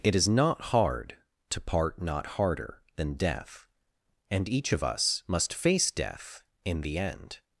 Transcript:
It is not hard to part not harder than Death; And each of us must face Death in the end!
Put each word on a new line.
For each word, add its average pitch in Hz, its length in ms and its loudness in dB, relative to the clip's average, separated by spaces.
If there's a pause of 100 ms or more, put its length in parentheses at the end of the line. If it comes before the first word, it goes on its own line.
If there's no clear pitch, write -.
It 104 120 6
is 87 120 4
not 131 340 4
hard 78 560 2 (340)
to - 100 -4
part 82 400 0
not 78 240 -2
harder - 560 -2 (140)
than 76 180 -2
Death; - 540 -2 (640)
And 95 180 0
each 131 240 0
of 76 100 0
us - 440 -2
must 87 260 0
face - 380 2
Death - 500 -8 (240)
in 85 160 -2
the 73 160 -4
end! - 440 -6 (180)